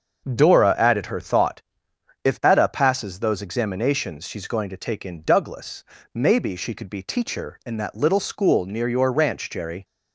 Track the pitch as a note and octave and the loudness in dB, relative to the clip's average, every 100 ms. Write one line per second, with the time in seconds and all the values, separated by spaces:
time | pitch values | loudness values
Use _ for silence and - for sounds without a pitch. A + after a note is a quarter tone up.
0 | _ _ C#3 A#2+ D#3 D#3+ G2+ - A#2 G#2 | _ _ -6 4 6 6 6 4 2 2
1 | - F#2+ - A#2 - - _ _ _ _ | -2 -8 -2 0 0 -2 _ _ _ _
2 | _ _ C3+ B2+ D3+ F3+ G#2 - C3+ B2+ | _ _ -2 2 4 6 4 2 2 2
3 | G#2 F#2 A2 G2 F#2+ B2 G#2+ F#2+ B2+ C3+ | -8 -4 -2 -2 -2 -2 -2 0 -2 -2
4 | - D2+ - G#2+ - A2+ G2+ F#2 - G#2+ | -4 -10 -10 -10 -4 -4 -4 -8 -6 -6
5 | F#2 E2+ - - G#2+ C2 - - _ - | -8 -6 2 2 2 -12 -14 -16 _ -20
6 | _ A#2 C#3 A#3+ A#2+ F2+ - G#2+ G2+ G2 | _ 0 2 2 0 -6 -8 -8 -8 -10
7 | - - A#2 G2 D2+ - - A2+ G#2 G#2 | -6 -6 -4 -6 -8 -10 -10 -6 -6 0
8 | D3+ G3 - - G3 A#2 F#2 A2 A#2+ B2 | 2 2 -2 0 2 2 0 -4 -2 0
9 | C3 B2+ D3 E2+ - G2+ E2 F2+ - _ | 0 2 0 -2 -8 -6 -6 -8 -12 _
10 | _ | _